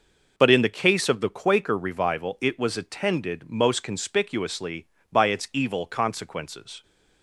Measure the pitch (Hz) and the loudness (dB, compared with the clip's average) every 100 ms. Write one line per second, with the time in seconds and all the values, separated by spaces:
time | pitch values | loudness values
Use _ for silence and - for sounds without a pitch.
0 | _ _ _ _ 123 127 113 - 180 196 | _ _ _ _ 8 8 6 2 2 2
1 | - 113 101 - 190 202 - 101 92 90 | 0 0 -2 -2 0 2 0 -4 -4 -2
2 | 87 80 87 - 131 - 120 110 - - | -2 0 -6 -4 -4 -2 -4 -4 -10 -6
3 | 202 170 92 85 - 110 120 123 - 98 | -4 -2 -4 -8 -8 2 2 2 -6 -8
4 | - 202 202 113 87 - 90 82 - _ | -4 -4 -2 -4 -4 -6 -8 -10 -14 _
5 | _ 110 107 101 - 139 127 95 85 - | _ 2 2 0 -4 -4 -2 -4 -4 -2
6 | 113 - - 92 90 - - - _ _ | -2 -4 -10 -10 -10 -14 -16 -20 _ _
7 | _ _ | _ _